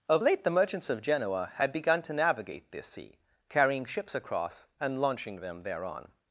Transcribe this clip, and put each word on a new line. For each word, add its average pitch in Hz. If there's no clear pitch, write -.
Of 160
late 330
the 170
merchants 185
of 113
Genoa 104
had -
begun 160
to 160
navigate 139
this -
sea, -
carrying 135
ships -
across 92
and 135
launching 120
them 87
thereon. 87